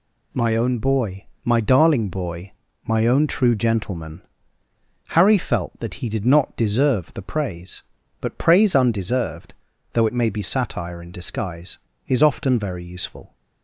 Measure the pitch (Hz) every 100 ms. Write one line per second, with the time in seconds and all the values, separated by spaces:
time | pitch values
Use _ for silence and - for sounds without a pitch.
0 | _ _ _ 127 117 113 123 123 127 139
1 | 107 95 - _ 123 117 107 131 160 135
2 | 104 95 87 85 98 _ _ _ - 113
3 | 113 131 151 - 123 110 113 113 - 85
4 | 80 82 _ _ _ _ _ _ _ _
5 | _ - 196 214 - 110 85 _ 113 -
6 | 117 107 104 147 - - 110 104 147 107
7 | 85 - 98 156 135 85 90 - _ _
8 | _ _ 123 _ - 180 214 139 127 107
9 | 95 127 95 78 - - _ _ _ 117
10 | 113 123 117 104 98 135 123 - 87 85
11 | 87 87 82 - 98 85 87 - _ _
12 | - 127 147 - 135 123 101 90 87 90
13 | - - - _ _ _